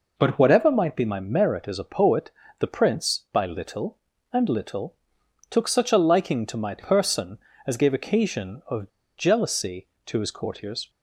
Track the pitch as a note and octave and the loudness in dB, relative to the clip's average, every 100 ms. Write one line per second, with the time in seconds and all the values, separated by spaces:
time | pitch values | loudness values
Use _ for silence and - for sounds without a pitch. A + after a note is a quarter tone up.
0 | _ _ C3+ C3 B2+ F#3+ D#4 B3 E3 - | _ _ 0 6 6 8 6 2 -2 -2
1 | A2+ G2 F#2+ D3 G3 F#2+ - F#2+ F2+ - | -4 -4 -2 0 0 -2 -6 -8 -6 2
2 | G3 B2 - _ - _ - - G#3+ A2 | 4 4 -2 _ -20 _ -6 2 2 2
3 | - - _ A2+ F#2 E2 - - E3+ _ | -4 -6 _ -2 -2 -6 -8 -8 -8 _
4 | _ _ _ B3 A#3 A2 - G2 C3 _ | _ _ _ -2 0 -2 -4 -8 -8 _
5 | _ _ _ _ _ A#3 A3+ - A#3 G#3+ | _ _ _ _ _ -2 2 -2 2 2
6 | E3 F3+ - C3+ A2 A#2 G#2+ F#2+ - G3 | 4 2 2 -4 -4 -6 -8 -8 0 0
7 | - - F2+ G2+ _ _ - B2+ C#3+ C3 | 2 -4 -6 -16 _ _ -8 0 0 0
8 | - A3 G#3 - F#2 A#2 - A#2 G2+ _ | -2 0 0 -4 -8 -12 -8 -8 -8 _
9 | _ - E3 A3+ G3+ - F#2+ F2+ _ _ | _ -4 0 2 0 -4 -6 -8 _ _
10 | - A#2 G2+ - G2+ - G2+ A2+ - _ | -6 -4 -4 -6 -8 -8 -10 -10 -14 _